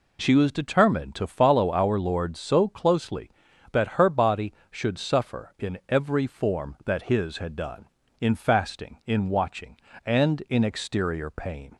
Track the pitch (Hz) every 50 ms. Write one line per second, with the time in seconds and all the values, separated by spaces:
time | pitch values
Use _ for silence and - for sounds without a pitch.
0 | _ _ _ - - - 131 143 147 143 143 - 147 - - 185 208 220 120 80
1 | 69 67 - - - - - - 123 135 143 127 117 90 85 90 95 101 104 101
2 | 90 90 90 87 87 85 80 - - - 131 160 202 107 _ - - 165 180 165
3 | - - 104 71 57 - _ _ _ _ _ _ _ - - 117 107 - - -
4 | 180 190 151 127 117 110 107 101 107 104 _ _ _ _ - - - 113 95 -
5 | - - - 131 120 - - - - - _ _ 101 95 90 - _ - 127 139
6 | 143 147 143 143 135 127 _ _ 127 107 92 80 71 71 - _ - - 95 87
7 | - - 123 113 90 80 - - 92 82 76 78 80 71 57 - - _ _ _
8 | _ _ _ _ - 113 113 - - - 117 107 - - - - - - - _
9 | _ - 113 107 98 92 95 98 90 85 - - - - - _ _ _ - -
10 | _ 110 117 127 143 156 156 143 - _ - 120 113 107 - - - - - 104
11 | 92 87 82 80 76 76 _ - - 92 82 71 69 67 -